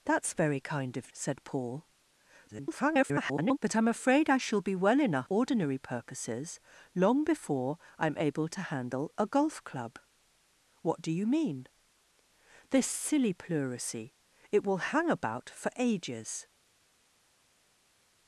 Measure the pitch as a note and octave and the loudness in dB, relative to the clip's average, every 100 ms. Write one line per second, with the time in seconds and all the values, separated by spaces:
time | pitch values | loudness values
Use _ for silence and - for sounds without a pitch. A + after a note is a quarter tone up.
0 | - D#4 - - D#3 C#3 - D3 C3 B2+ | 2 0 0 0 2 0 -2 -4 -2 -6
1 | - - - C3+ - C#3 B2 C3+ - _ | -10 -8 -6 -6 -4 -4 -4 -8 -12 _
2 | _ _ _ - - G#3 - - C#4+ D#4 | _ _ _ -20 -16 -10 -10 0 2 4
3 | C4+ - - C#3+ F#3 C#4 G3+ A3 A3+ A3+ | 4 0 0 0 0 0 2 2 2 2
4 | - C4+ D#4 C4 - G#3 G3+ F#3+ F#3+ C4 | 4 4 4 2 2 0 0 2 4 4
5 | C4+ C#3 B2 G3 B3 B3 D3 C3 - B2 | 4 2 2 0 2 2 0 -2 -4 -8
6 | - C3 - A#2 D#3+ - _ - - F3+ | -6 -10 -6 -6 -8 -14 _ -20 -6 2
7 | F#3+ C4 D#4 D#4 - C#3 B2+ D#3 - - | 4 4 2 0 0 -2 -2 -6 -12 -2
8 | D#3+ - D3+ D#3 D#3 - E3+ C#3 B2 B2+ | -2 2 0 0 -4 -4 -6 -4 -4 -4
9 | D#3 - G#3 C#4 D4+ - - C#3+ A#2 - | -6 -2 0 2 2 -2 -10 -8 -8 -12
10 | _ _ _ _ _ _ _ _ E3 - | _ _ _ _ _ _ _ _ -4 -2
11 | E3 E3 G#3 D4+ C#4 C3+ B2+ _ _ _ | -4 -2 0 0 0 -4 -10 _ _ _
12 | _ _ _ _ _ - _ C4 - - | _ _ _ _ _ -20 _ 2 2 -4
13 | - D4+ A#3 F3 - D#3+ C3+ B2 - A#2+ | 0 2 2 0 -2 0 0 -4 -6 -8
14 | A2+ _ _ _ - G#3 G3+ F#3+ - D4 | -10 _ _ _ 0 0 2 -2 0 0
15 | E4+ G#3 A#2 A#2+ - - - - B3 G3+ | 2 0 0 -4 -10 -6 -6 0 0 0
16 | - A2+ A2 - - _ _ _ _ _ | -4 -8 -8 -12 -12 _ _ _ _ _
17 | _ _ _ _ _ _ _ _ _ _ | _ _ _ _ _ _ _ _ _ _
18 | _ _ | _ _